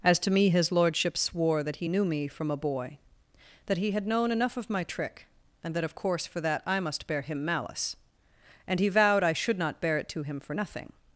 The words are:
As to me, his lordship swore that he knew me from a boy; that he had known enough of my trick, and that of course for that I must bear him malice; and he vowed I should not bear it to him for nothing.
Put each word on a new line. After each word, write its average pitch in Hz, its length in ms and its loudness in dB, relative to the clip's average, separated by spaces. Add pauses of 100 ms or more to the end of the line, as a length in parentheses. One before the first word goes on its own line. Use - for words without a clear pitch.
As 180 160 6
to - 120 0
me, 196 180 6
his 170 220 4
lordship 170 460 2
swore 160 460 0
that 147 140 -4
he 170 100 -4
knew 185 200 0
me 151 220 0
from 151 240 -4
a 147 60 0
boy; 139 420 -4 (680)
that 190 120 0
he 202 120 0
had 202 160 -2
known 233 240 0
enough 233 260 0
of 233 140 -8
my 190 120 -2
trick, - 440 -8 (360)
and 165 120 -6
that 165 100 0
of 156 100 -6
course 180 320 -2
for - 140 -8
that 156 240 -2
I 190 160 -2
must 156 260 -6
bear 147 140 -2
him 143 240 -6
malice; 156 520 -4 (720)
and 185 120 0
he 202 100 2
vowed 202 340 6
I 165 100 2
should 190 260 -2
not 160 220 -4
bear 156 180 0
it - 100 -6
to 156 140 -6
him 143 160 -6
for 147 160 -8
nothing. - 400 -6 (240)